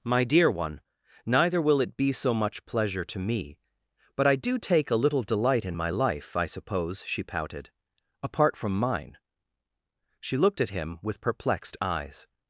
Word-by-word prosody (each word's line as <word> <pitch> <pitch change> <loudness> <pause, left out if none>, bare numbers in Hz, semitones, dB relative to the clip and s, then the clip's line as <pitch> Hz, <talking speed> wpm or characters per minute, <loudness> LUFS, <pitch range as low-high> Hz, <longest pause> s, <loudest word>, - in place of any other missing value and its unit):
"My 125 0 +3
dear 160 +7 +6
one, 80 -4 -4 0.4
neither 170 +9 +4
will 150 -3 +4
it 125 - -3
be 135 0 +2
so 130 -2 +1
much 110 -1 -2
pleasure 105 -5 -1
to 95 - -7
me... 95 -7 -4 0.6
But 140 +1 +3
I 140 - +7
do 250 - -1
take 165 -9 +2
a - - +4
little 140 +2 +2
delight 115 +4 +2
in 90 -2 -5
my 85 0 -2
life, 95 - -2
I - - +2
suppose," 90 +1 -4
she - - -2
pouted. - - -7 0.5
"Apart - - +2
from 95 -2 -3
mine?" 125 +4 -2 1.0
She 130 - -3
looked 195 +8 +3
at - - +1
him 85 -3 -6
with 105 0 -5
perplexed - - -2
eyes. 80 -6 -3
115 Hz, 175 wpm, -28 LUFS, 95-135 Hz, 1.0 s, I